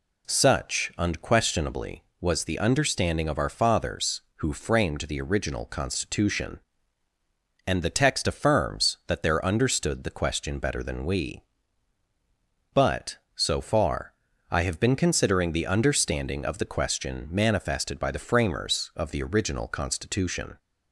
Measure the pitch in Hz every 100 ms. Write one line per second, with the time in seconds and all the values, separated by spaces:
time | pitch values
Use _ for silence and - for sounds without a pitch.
0 | _ _ - - 139 95 - - - -
1 | 85 78 - 113 - - 71 65 50 -
2 | _ _ 87 80 - 80 107 135 147 -
3 | 85 80 78 73 73 - 117 107 64 50
4 | - - _ _ 78 71 - 113 92 73
5 | 71 69 69 101 82 64 57 - 65 -
6 | - - 104 - - 82 _ _ _ _
7 | _ _ _ _ _ _ - 92 82 -
8 | 139 - 107 - 143 139 62 50 - -
9 | - 87 82 78 92 107 131 - 76 65
10 | 69 - 76 - - 71 67 62 62 62
11 | 73 95 64 50 _ _ _ _ _ _
12 | _ _ _ _ _ _ _ - 127 62
13 | - - _ - - 71 - 110 90 -
14 | - _ _ _ _ 87 90 85 120 135
15 | 175 160 107 95 85 80 - 98 143 139
16 | - 73 67 69 71 78 - - 69 -
17 | 67 65 65 90 110 101 - 69 - 71
18 | 67 71 - 120 110 60 50 - - -
19 | 82 73 67 107 - 65 57 - 67 -
20 | - - 90 - - - _ _ _